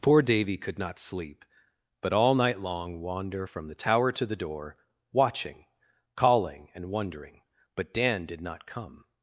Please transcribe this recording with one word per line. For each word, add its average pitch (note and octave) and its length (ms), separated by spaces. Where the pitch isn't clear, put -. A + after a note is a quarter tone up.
Poor D3+ 220
Davy G#2+ 340
could F2+ 220
not F2+ 180
sleep, E2 480
but F#2 100
all A2+ 220
night B2 260
long F2 420
wander F#2+ 440
from E2 240
the D#2 80
tower A#2+ 380
to B2 120
the G#2+ 120
door, D2+ 400
watching, - 540
calling, D#2+ 580
and F2+ 160
wondering; F#2 520
but F#2 180
Dan A2+ 320
did E2+ 140
not E2+ 260
come. G#2+ 380